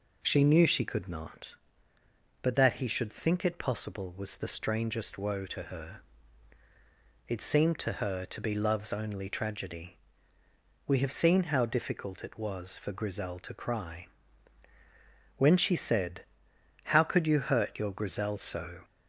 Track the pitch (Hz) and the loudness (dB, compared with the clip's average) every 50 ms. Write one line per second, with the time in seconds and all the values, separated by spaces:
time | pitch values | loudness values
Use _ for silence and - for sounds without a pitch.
0 | _ _ _ _ _ - - 147 139 143 151 165 170 156 - - 113 - - 104 | _ _ _ _ _ 2 4 6 6 8 8 8 8 6 4 0 -2 -2 -2 -4
1 | 92 95 85 78 80 80 - - - - - _ _ _ _ _ _ _ _ _ | -4 -4 -6 -6 -8 -10 -12 -16 -18 -20 -20 _ _ _ _ _ _ _ _ _
2 | _ _ _ _ _ _ _ _ - 131 117 139 135 127 - - 131 113 - - | _ _ _ _ _ _ _ _ -2 0 4 6 6 6 4 2 -4 -4 -2 -2
3 | 117 104 - - - 160 180 175 - 175 170 _ - - 117 - - 104 92 - | -4 -4 -6 -2 0 0 0 2 0 -2 -2 _ -2 -2 -2 -2 -4 -6 -6 -6
4 | 95 90 90 95 98 - - - - - - - - - 110 113 117 113 - 110 | -8 -8 -6 -8 -8 -8 -6 -6 -6 -6 -6 -4 -2 -2 0 0 -2 -2 -2 -4
5 | 101 - - - 98 104 101 98 98 - - - 85 - 92 82 78 82 92 - | -6 -6 -8 -4 -2 -2 -2 -2 -4 -6 -8 -8 -8 -8 -8 -10 -10 -12 -14 -16
6 | - _ - - _ - - - - - - - - _ _ - _ _ _ _ | -20 _ -20 -20 _ -20 -20 -20 -20 -20 -20 -20 -20 _ _ -20 _ _ _ _
7 | _ - _ _ _ - 117 110 - - - 147 156 165 160 - - 123 98 - | _ -20 _ _ _ -6 -4 -4 -2 2 4 4 4 4 2 0 -4 -4 -2 -2
8 | 120 101 95 92 92 - - - 107 110 104 104 104 107 110 104 98 - 107 104 | -2 -2 -2 -4 -6 -8 -8 -6 -4 -2 -2 0 2 2 2 0 -2 -4 -4 -4
9 | 110 107 104 98 98 95 - - 113 107 107 - - 90 87 85 85 90 - _ | -4 -4 -4 -6 -6 -6 -4 -4 -4 -4 -4 -6 -8 -8 -8 -10 -10 -14 -18 _
10 | _ _ _ _ _ _ _ _ _ _ _ _ _ _ _ _ _ - 139 127 | _ _ _ _ _ _ _ _ _ _ _ _ _ _ _ _ _ 0 2 2
11 | 135 131 - - - 165 180 190 175 151 151 131 120 113 - 120 - - 117 - | 2 0 0 4 4 6 6 6 4 2 2 2 2 2 0 -2 -2 -2 -6 -6
12 | - 98 95 - - - - - 110 104 95 92 92 90 - - - - 95 - | -6 -10 -8 -8 -10 -10 -8 -6 -4 -4 -4 -6 -6 -8 -10 -8 -6 -8 -4 -4
13 | 110 101 90 104 95 90 90 90 - - 95 - - - 120 110 92 82 82 82 | -4 -4 -2 -4 -4 -4 -6 -8 -8 -12 -12 -8 -4 -4 -2 -2 -4 -8 -10 -12
14 | - - _ _ _ _ _ _ _ - _ _ - _ - - - - _ - | -14 -18 _ _ _ _ _ _ _ -20 _ _ -20 _ -20 -20 -20 -20 _ -20
15 | - - - _ _ _ _ - 135 147 180 175 - - 185 151 - - 123 104 | -20 -20 -20 _ _ _ _ 4 6 6 8 6 4 2 0 0 2 2 2 2
16 | 90 87 87 - - _ _ _ _ _ _ _ _ _ _ _ _ - - 156 | 2 -2 -6 -12 -18 _ _ _ _ _ _ _ _ _ _ _ _ 4 4 4
17 | 160 - - 180 156 156 151 143 - - 147 120 104 - - - 110 104 95 - | 4 6 2 2 4 4 2 2 2 2 2 2 2 0 -2 -4 -4 -4 -2 -4
18 | 107 95 - - 104 104 104 101 - - - 85 82 82 87 87 - _ _ _ | -4 -4 -2 -2 -2 -2 -2 -4 -4 -6 -4 -6 -6 -8 -12 -14 -16 _ _ _
19 | _ | _